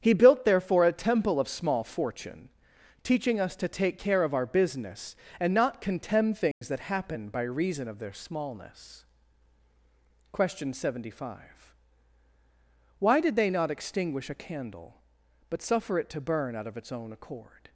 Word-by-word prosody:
He 230 0 +6
built 255 +5 +9
therefore 185 -3 +5
a 170 - +5
temple 205 -2 +1
of 135 - +1
Small - - -1
Fortune, - - -7 0.5
teaching 245 -3 +2
us 185 -1 -1
to 185 - -2
take 185 0 -1
care 195 -2 +3
of 155 -3 -1
our 130 -2 0
business, 140 - -1 0.2
and 175 +1 +1
not 235 +5 +3
contemn 215 +4 +1
things 180 -8 -2
that 135 -3 -4
happen 160 - -5
by 120 +3 -3
reason 140 +2 -2
of 110 -2 -11
their 105 -3 -9
smallness. 125 - -11 1.3
Question 150 -7 -1
seventy 120 -5 -6
five. - - -22 1.2
Why 235 +9 +5
did 325 -3 +1
they 220 -4 +4
not 165 -4 0
extinguish 150 -3 -4
a 145 - -7
candle, 120 - -11 0.5
but - - -5
suffer 220 -6 0
it - - -5
to 155 - -8
burn 145 -4 -2
out 110 +1 -7
of 115 - -11
its 115 - -12
own 115 -3 -9
accord. 110 -1 -16
165 Hz, 160 wpm, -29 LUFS, 125-195 Hz, 1.3 s, built